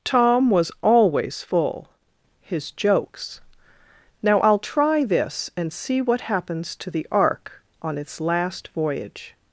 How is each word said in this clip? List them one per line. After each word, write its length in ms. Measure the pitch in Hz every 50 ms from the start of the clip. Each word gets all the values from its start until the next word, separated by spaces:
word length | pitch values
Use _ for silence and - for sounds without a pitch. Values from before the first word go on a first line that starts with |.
| _
Tom 460 | - - 247 240 240 240 247 269 247
was 220 | 208 180 170 - - _
always 600 | - 208 233 240 220 180 143 131 - 117 139 -
full 480 | - _ - 175 156 - - - - _ _ _ _ _ _ _ _ _ _ _
his 300 | _ - 185 156 - -
jokes. 680 | _ - - 202 202 147 110 _ - - - - - - - - - _ _ _ _ _ _ _ _ _ _ _ _ _
Now 180 | - 208 208 202
I'll 200 | - 214 214 202
try 440 | - - - 294 294 302 311 302 285
this 480 | 202 185 143 110 - - - - - _
and 160 | 180 170 160 -
see 280 | - - - 254 262
what 200 | 254 233 233 247
happens 580 | - - 214 185 175 - 170 160 170 - -
to 140 | _ - 180
the 160 | 151 160 - -
ark 520 | - 208 185 - - - _ - - - _ _ _ _
on 180 | - 160 147 147
its 220 | 147 - - -
last 480 | 160 165 170 175 175 180 175 - - - _
voyage." 600 | 160 156 151 143 143 104 101 _ - - - _ _ _ _